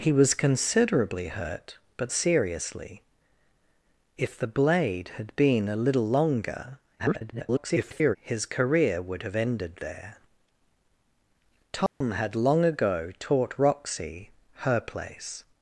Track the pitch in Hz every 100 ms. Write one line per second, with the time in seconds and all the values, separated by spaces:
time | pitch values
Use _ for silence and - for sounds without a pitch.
0 | 156 139 135 - 143 131 - 220 233 156
1 | 98 90 90 98 78 87 - - _ -
2 | 123 - 175 165 95 85 - - - 98
3 | _ _ _ _ _ _ _ _ _ _
4 | _ - 131 - 120 135 143 175 131 90
5 | 90 - 110 - 143 120 101 107 123 135
6 | 107 131 160 127 98 - 127 135 _ _
7 | - - 110 117 - 123 - 156 - -
8 | 151 101 - 113 - - 127 165 135 87
9 | 90 90 107 107 117 117 87 85 76 -
10 | 107 - _ _ _ _ _ _ _ _
11 | _ _ _ _ _ _ _ - 190 _
12 | 127 95 110 113 123 156 170 151 110 87
13 | 82 - - 139 120 - 143 - - -
14 | 80 85 - _ _ - 135 117 - -
15 | 85 - - - _ _